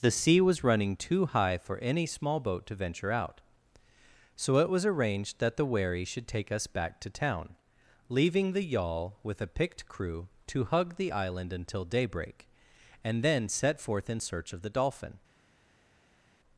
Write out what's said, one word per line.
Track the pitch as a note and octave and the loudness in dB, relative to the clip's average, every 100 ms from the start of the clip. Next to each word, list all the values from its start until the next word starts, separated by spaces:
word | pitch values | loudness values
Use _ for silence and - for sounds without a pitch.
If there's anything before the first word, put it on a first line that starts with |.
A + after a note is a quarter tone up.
The | A#2+ | 4
sea | - - F3 | 4 6 6
was | F#3 E3+ | 6 4
running | C3 A2 G2+ F#2+ | 4 4 2 -2
too | - F3+ E3+ | 0 2 2
high | A2+ F#2+ F2+ | 2 2 0
for | - F#2+ | -4 -4
any | A#2+ D#3+ E3 | 0 0 -2
small | - D3 D#3 | -2 -2 -2
boat | A2+ F#2 - | -2 -4 -6
to | G2 | -6
venture | F2+ E2+ G2 | -6 -4 -4
out; | A#2 F#2 - _ _ _ - _ _ - - _ | -2 -4 -10 _ _ _ -20 _ _ -20 -20 _
so | - - C3+ | -6 4 4
it | E3+ | 4
was | F#3 G#3 | 2 2
arranged | E3+ A2 G2 G#2 - | 2 0 0 -4 -2
that | A#2 - | -2 0
the | C#3+ | 0
wherry | A2+ F#2 F2 F#2 | 2 2 -2 -4
should | - A2+ | -8 -4
take | A2 G2+ | -6 -2
us | G#2+ - | -4 -4
back | F#2+ E2+ - | -2 -4 -6
to | G#2+ | -14
town, | - D3 F#2 D#2+ - _ _ _ _ _ | -4 -2 -2 -6 -16 _ _ _ _ _
leaving | B2 E3+ F#3 F#3+ | 2 4 4 0
the | F#3+ | -2
yawl, | F3+ A#2 F2 E2 F2 G2+ | 0 0 0 -2 -4 -6
with | A2 G2+ | -8 -6
a | - | -6
picked | - C#3+ - - | -2 -2 -2 -16
crew, | - F#2 E2 F2+ - - | -6 -4 -4 -10 -18 -6
to | C3+ | -4
hug | A#2 E3 F3 E3+ | 0 0 0 -4
the | F#3+ | -4
island | G2+ F#2+ F2+ F2+ | -2 -2 -4 -6
until | F2+ F2+ G2+ | -6 -6 -6
daybreak, | E2+ A#2+ B2 F2 D#2 - - _ _ - - - | -2 0 0 -4 -8 -12 -20 _ _ -20 -20 -8
and | A2+ A2+ | -4 2
then | C#3 C#3+ G#2 | 2 2 0
set | - C3+ D3+ | 0 0 0
forth | - G2+ - | -2 -2 -2
in | A2+ | -6
search | - F2 - | -4 -6 -8
of | F2+ | -10
the | G2+ | -4
Dolphin. | B2+ C3+ - D2 G2+ _ _ _ _ _ _ _ _ _ _ _ _ _ | 0 -2 -2 -14 -14 _ _ _ _ _ _ _ _ _ _ _ _ _